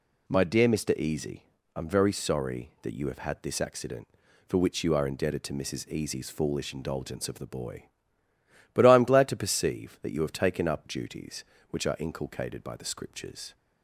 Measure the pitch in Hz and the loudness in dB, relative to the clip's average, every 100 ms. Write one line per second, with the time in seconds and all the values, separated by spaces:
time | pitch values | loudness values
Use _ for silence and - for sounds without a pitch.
0 | _ _ _ 95 90 110 120 107 - - | _ _ _ 2 4 4 4 4 2 0
1 | 78 76 53 50 _ _ _ 80 82 98 | 0 -2 -6 -12 _ _ _ -10 0 2
2 | 101 - - 76 65 62 60 _ 62 62 | 2 0 -2 0 -2 -6 -10 _ -10 -4
3 | 69 64 - - 73 - 78 - 62 60 | -6 -4 -6 -6 -6 -4 -6 -6 -10 -10
4 | - _ _ _ _ 95 90 - 85 76 | -12 _ _ _ _ 2 2 2 2 2
5 | 69 69 78 71 - 69 69 69 - 78 | 2 0 -2 -2 -6 -6 -6 -8 -6 -6
6 | 76 65 - - 76 71 - 67 65 67 | -4 -6 -10 -2 0 0 -4 -8 -6 -6
7 | 65 64 - 64 64 65 60 50 _ _ | -6 -8 -8 -8 -10 -10 -10 -12 _ _
8 | _ _ _ _ _ - _ - 120 127 | _ _ _ _ _ -20 _ 8 10 10
9 | 123 135 135 110 101 - 80 57 55 - | 8 6 6 -2 -2 0 -2 -2 -12 -10
10 | - 65 78 - 95 - 85 73 - 69 | -6 -2 -4 0 0 0 -2 -2 -6 -8
11 | 58 - 50 - - _ _ 82 78 - | -8 -10 -14 -16 -18 _ _ -4 -4 -4
12 | 80 - 71 - 62 - 64 57 - - | -6 -6 -8 -6 -8 -8 -12 -10 -10 -10
13 | - - - - - _ _ _ | -12 -12 -14 -14 -18 _ _ _